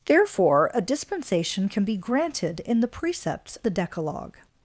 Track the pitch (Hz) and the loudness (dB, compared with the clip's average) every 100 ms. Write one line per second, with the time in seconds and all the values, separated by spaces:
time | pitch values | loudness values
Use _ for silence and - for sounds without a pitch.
0 | - 311 415 - 175 143 156 247 185 285 | 6 4 4 4 4 6 4 0 -2 -4
1 | - 381 - 175 170 - 196 - 202 208 | -4 -8 -2 -2 0 -2 -2 0 -2 -2
2 | 175 254 330 - 160 165 - 233 240 - | -2 0 0 -2 -6 -6 0 0 0 -2
3 | 330 349 - - - - 226 180 175 - | -4 -4 -6 -6 -10 -6 -2 -2 -4 -4
4 | 156 143 - - _ _ | -6 -6 -12 -16 _ _